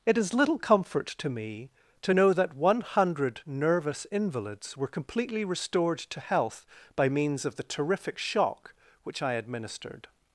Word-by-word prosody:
It 225 Hz, 0 st, +4 dB
is 220 Hz, -4 st, +1 dB
little 290 Hz, +5 st, +4 dB
comfort 195 Hz, -, +3 dB
to 150 Hz, -, -3 dB
me 110 Hz, 0 st, -8 dB, 0.3 s
to 190 Hz, -1 st, +3 dB
know 190 Hz, +1 st, +7 dB
that 185 Hz, -5 st, +1 dB
one 190 Hz, -, +4 dB
hundred 170 Hz, -, +1 dB
nervous 150 Hz, +1 st, 0 dB
invalids 125 Hz, -, -4 dB
were 135 Hz, 0 st, -2 dB
completely 220 Hz, -, -4 dB
restored 175 Hz, -2 st, 0 dB
to -, -, -8 dB
health -, -, -1 dB, 0.3 s
by 140 Hz, -2 st, +4 dB
means 145 Hz, 0 st, 0 dB
of -, -, -4 dB
the -, -, -7 dB
terrific 175 Hz, +6 st, -3 dB
shock -, -, -1 dB, 0.3 s
which -, -, -7 dB
I 130 Hz, -3 st, 0 dB
administered. 115 Hz, -2 st, -8 dB
160 Hz, 155 wpm, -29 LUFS, 135-195 Hz, 0.3 s, know